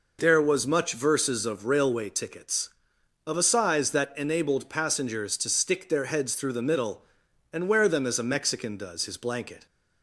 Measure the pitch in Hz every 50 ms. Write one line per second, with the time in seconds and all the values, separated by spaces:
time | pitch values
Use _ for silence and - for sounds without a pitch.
0 | _ _ _ - 156 165 160 156 151 147 147 135 113 131 156 170 165 - - 113
1 | 131 151 156 135 - 143 127 113 104 117 107 95 101 117 143 147 139 135 120 117
2 | 107 98 - - 120 - - - - - - - - - _ _ _ _ _ _
3 | _ _ _ _ _ 156 156 175 165 - - 233 220 185 160 151 131 - - 143
4 | 139 - - 147 143 147 160 170 160 143 139 131 - - - 160 160 151 - -
5 | 135 120 113 110 107 98 - - - - - - - - 185 185 - - 160 143
6 | 135 - 151 151 135 117 - - - 135 123 120 117 143 165 143 120 107 92 -
7 | _ _ _ _ _ _ _ _ _ _ - 165 180 190 214 220 214 196 160 147
8 | 131 123 113 - 117 120 139 143 - - - - - 113 104 95 98 90 85 85
9 | - - 92 - - 120 120 120 113 - 85 - - _ _ _ _ _ _ _